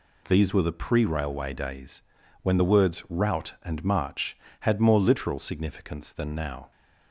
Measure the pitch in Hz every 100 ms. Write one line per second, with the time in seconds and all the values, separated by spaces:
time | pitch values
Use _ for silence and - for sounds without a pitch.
0 | _ _ - 95 95 101 82 - - 120
1 | 104 78 71 71 69 67 67 67 65 -
2 | _ _ _ _ 95 92 90 104 95 85
3 | - 85 104 82 - - 90 78 90 98
4 | 71 - - - - _ 110 101 113 107
5 | 95 127 - 69 - 76 78 - - 73
6 | 73 - 73 76 76 64 65 _ _ _
7 | _